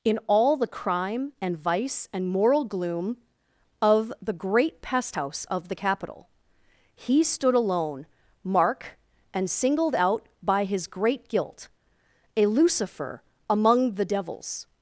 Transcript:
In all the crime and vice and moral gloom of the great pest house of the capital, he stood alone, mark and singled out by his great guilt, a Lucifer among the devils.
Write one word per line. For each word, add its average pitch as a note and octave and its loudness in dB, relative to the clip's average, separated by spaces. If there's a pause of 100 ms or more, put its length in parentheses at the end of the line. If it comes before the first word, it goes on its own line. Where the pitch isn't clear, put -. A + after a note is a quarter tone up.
In A3 2
all A#3 4
the C4 0
crime G#3 -4
and F3+ -2
vice F3 -2
and F#3 -4
moral A3+ 2
gloom F3+ -4 (680)
of A3 4
the A3 -6
great G#3 0
pest - -4
house D3 -6
of F3+ -4
the F#3 -6
capital, - -4 (680)
he C#4+ 2
stood B3+ 0
alone, E3 -2 (380)
mark F#3 0 (380)
and F#3 -2
singled D4 0
out F#3+ 0 (120)
by G3+ 0
his F#3+ -4
great A3 -2
guilt, - -4 (680)
a G#3 6
Lucifer G#3 0 (260)
among A3 4
the F#3+ -2
devils. F3 -6 (140)